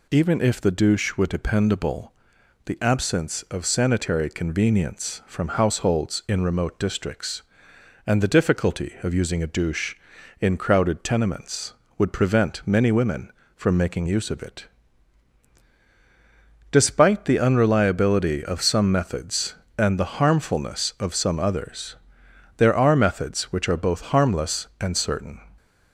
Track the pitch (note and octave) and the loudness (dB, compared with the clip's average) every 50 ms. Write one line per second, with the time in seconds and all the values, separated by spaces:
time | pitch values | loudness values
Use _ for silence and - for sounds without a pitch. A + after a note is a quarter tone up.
0 | _ _ C#3+ C#3+ E3 F3 E3+ A2+ A#2+ B2 A#2 - - G2+ F2+ - G#2+ G#2 G#2 G2+ | _ _ 2 2 4 4 2 2 2 0 0 2 0 0 2 4 4 4 4 2
1 | - - - - F#2+ F2 - E2 - - G#2+ G#2+ G#2 G#2+ G#2 F#2 E2+ D#2 B1+ - | 0 -6 -2 -2 -2 -2 -2 -4 -2 0 0 2 2 2 0 0 -2 -4 -4 -6
2 | - - _ _ _ _ _ _ _ _ _ _ _ - G2 - A#2 A#2 C3 B2+ | -10 -16 _ _ _ _ _ _ _ _ _ _ _ -10 -6 -2 0 0 0 0
3 | - - - F2+ D#2+ D#2+ - - - _ - F#2 F2 - - - B2 B2+ A#2+ G#2 | -2 -4 -4 -4 -4 -4 -8 -10 -10 _ -8 -6 -4 -2 0 0 2 2 0 0
4 | - - F2 D#2+ D#2 D2+ - - F2 E2 D#2+ F#2+ G#2 A2+ A2+ G2+ E2 - - - | 0 -2 -2 -2 -2 -4 -4 -4 -4 -2 0 2 2 4 4 2 0 -2 -6 -10
5 | - - - - _ - - - F2 D#2 - - A2+ G#2+ - - - G2 E2+ D#2 | -10 -10 -10 -12 _ -14 -8 -8 -6 -4 0 0 0 0 0 0 0 0 0 0
6 | D2 - - - _ - G#2 F#2 F#2 F2+ F2 F2+ F2 D#2+ - _ G2+ F#2+ - - | -2 -4 -8 -10 _ -4 -2 -2 0 -2 -2 -2 -2 -4 -4 _ -6 -4 -4 -6
7 | - - - _ - - - - _ _ _ _ _ - - - - - _ _ | -10 -10 -12 _ -12 -12 -12 -12 _ _ _ _ _ -20 -20 -20 -20 -20 _ _
8 | _ - G#2 G#2 G2+ G2 - - - - D#3+ - - F#2 - - C#2 - - - | _ 0 0 2 2 4 4 2 4 2 -2 0 0 -2 -2 -2 -10 -10 -10 -8
9 | - F2+ E2+ F#2 F#2 E2 F2 E2+ E2 D#2 - F#2 F2 D#2+ D2+ - - - - _ | -6 -2 0 0 0 0 -2 -4 -4 -4 -2 -2 -2 -2 -2 -4 -8 -10 -12 _
10 | _ - - - - - - _ - G2 F#2 E2+ - - G#2 F#2+ F2+ F2 D#2+ - | _ -20 -20 -20 -20 -20 -8 _ 0 0 0 -2 0 2 2 2 2 0 -2 -4
11 | _ - B2 A2+ A2+ G2 D#2+ - - - - - - - - _ _ _ _ - | _ -2 -2 0 0 -2 -4 -8 -10 -14 -12 -12 -12 -14 -16 _ _ _ _ -2
12 | G#2 F#2 - - G#2 F#2 G#2 A2+ G#2 E2 - - - G2+ G2+ G#2+ B2 A#2+ G#2+ A2+ | -2 -2 2 0 0 2 4 2 2 0 -4 -8 -4 0 2 2 2 2 2 2
13 | B2 A2+ D2+ B1+ B1 - _ _ _ _ _ _ - G#2 F#2 F2+ F2 E2+ - F#2 | 0 0 -4 -6 -10 -14 _ _ _ _ _ _ 0 2 2 2 2 0 0 -4
14 | E2+ E2+ F#2+ A2 - - D#2+ - - - _ - - - _ _ _ _ _ _ | -2 0 -2 -2 -2 -4 -8 -8 -8 -16 _ -20 -20 -20 _ _ _ _ _ _
15 | _ _ _ _ _ _ _ _ _ _ _ _ _ _ _ _ _ _ _ _ | _ _ _ _ _ _ _ _ _ _ _ _ _ _ _ _ _ _ _ _
16 | _ _ _ _ _ _ _ _ _ _ _ _ _ - - C#3+ - - - - | _ _ _ _ _ _ _ _ _ _ _ _ _ 2 4 4 4 4 4 6
17 | D3+ F#3 G#3 G3+ - - C3 E2 A#2 B2+ C3 B2 A#2 A2 A2 G#2+ G#2 G2 F#2 F#2 | 6 6 6 0 0 0 2 2 4 2 4 4 4 4 4 4 4 2 2 2
18 | G2+ G2+ G2+ G2 F2+ E2 D2+ C#2+ - - F2+ - - - - A2 G2+ F#2+ F#2+ F#2 | 2 2 4 2 2 0 -2 -4 -4 -6 -6 -2 -2 0 2 2 2 4 2 0
19 | E2+ - - B1+ B1 F2 - - - - - - _ _ _ - A2 G2 G2 F#2 | 0 -4 -8 -10 -8 -6 -6 -6 -6 -8 -12 -18 _ _ _ 0 0 2 2 0
20 | F#2 - - - C#3+ D3 D#3+ D#3 - - G#2+ D#2 C#2+ A#1 - - - - - _ | -2 -4 0 0 2 2 2 2 0 -2 -4 -4 -4 -6 -8 -6 -6 -8 -6 _
21 | G#2 F2+ - - - G2+ E2+ D#2 E2+ G2+ F#2+ D#2 - - - - - - - - | -6 -4 -4 -2 -2 -2 -2 0 -2 -2 -2 -2 -6 -8 -12 -14 -14 -14 -16 -20
22 | _ - _ _ - - - - - _ _ - - F#3+ - A#2 B2+ C#3+ D#3 C#3+ | _ -20 _ _ -20 -20 -20 -20 -20 _ _ 4 4 4 6 4 4 4 4 4
23 | G#2+ F2+ - - D2+ C2 - - - - - F#2 - - F2 D#2+ F2 F#2 F2 - | 4 2 2 -2 -10 -8 -6 -10 -8 -6 -4 -4 0 0 -2 0 0 -2 -2 -2
24 | - - - C#3 C#3+ C3 G2 D#2 D#2 - - - - - _ _ - F#2 E2+ - | -4 0 2 2 2 2 0 -2 -4 -4 -6 -8 -10 -14 _ _ -6 -4 -4 -4
25 | - - D2 - - - - - - - - _ _ _ _ _ _ _ | -4 -4 -4 -6 -6 -14 -18 -18 -20 -20 -20 _ _ _ _ _ _ _